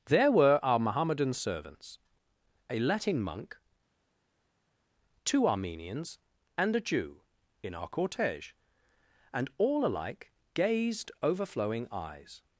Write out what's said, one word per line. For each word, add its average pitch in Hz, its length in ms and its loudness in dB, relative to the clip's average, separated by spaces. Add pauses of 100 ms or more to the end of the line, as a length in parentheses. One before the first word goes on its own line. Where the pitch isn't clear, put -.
There 247 240 6
were 147 320 8
our 127 160 4
Mohammedan 135 540 0
servants, 78 640 -6 (680)
a 120 100 -2
Latin 156 420 0
monk, 92 360 -6 (1700)
two 262 240 2
Armenians 95 760 -4 (380)
and 214 180 0
a 233 60 0
Jew 85 400 -2 (400)
in 90 140 -8
our 85 140 -8
cortege, 135 640 -4 (800)
and 131 240 -4
all 277 280 0
alike 98 460 -4 (220)
gazed 226 580 -2 (100)
overflowing 120 680 -4
eyes." 78 520 -12 (160)